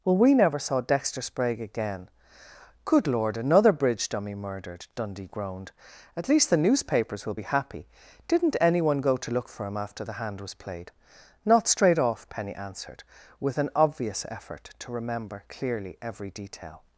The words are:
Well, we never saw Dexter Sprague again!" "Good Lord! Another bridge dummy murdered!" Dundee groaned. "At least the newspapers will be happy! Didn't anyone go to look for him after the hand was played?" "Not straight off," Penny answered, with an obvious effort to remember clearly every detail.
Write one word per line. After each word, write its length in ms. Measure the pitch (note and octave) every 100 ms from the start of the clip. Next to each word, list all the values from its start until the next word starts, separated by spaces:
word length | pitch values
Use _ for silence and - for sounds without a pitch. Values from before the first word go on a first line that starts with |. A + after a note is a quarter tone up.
Well, 140 | F#3+ F#3
we 160 | B3+
never 240 | C4+ F3+ C#3+
saw 240 | - C3
Dexter 400 | A#2+ C#3+ - -
Sprague 400 | - - B2 A#2
again!" 480 | G#2+ - G#2+ F#2+ F#2 _ _ - - - - _
"Good 200 | - D#4
Lord! 320 | D#3+ A#2+ A2 A2
Another 340 | B2+ F3 A3
bridge 380 | D#3 C3 A2+ -
dummy 240 | G#2+ G#2
murdered!" 540 | G2+ G2+ G2 F#2 F2 -
Dundee 320 | - G#2+ F#2+ F#2+
groaned. 440 | G#2+ G2 F#2 F#2+ _ - - - -
"At 100 | F3
least 220 | D4+ -
the 80 | D#3+
newspapers 680 | E3+ C4+ - B2+ A2 G#2 -
will 80 |
be 100 | G#2
happy! 460 | G2+ C#3 C3 - - _ - - -
Didn't 260 | E4 E4+ -
anyone 400 | E3+ F3 D#3 C#3+
go 160 | C3+ C3
to 140 | -
look 180 | A#2+ -
for 180 | - G2+
him 100 | G#2
after 280 | G2+ -
the 180 | A2 G2+
hand 160 | A2+ G2
was 160 | G2
played?" 380 | - - F2 F2 _ _ - - _
"Not 220 | G#3 A3+ -
straight 320 | - F#3+ D#3+
off," 300 | B2 A2 -
Penny 260 | - G2+
answered, 480 | - G2 F#2+ - - - - - _
with 180 | C3+ C#3
an 120 | C#3+
obvious 500 | - D#3 - A2+ F#2 -
effort 440 | A2 - D2 - -
to 140 | -
remember 500 | A#2+ A#2 A#2 G#2+ G2+ _
clearly 500 | - C3 A2+ F#2+ -
every 300 | A#2 G#2 G2
detail. 540 | G2+ G2+ - E2 D#2 _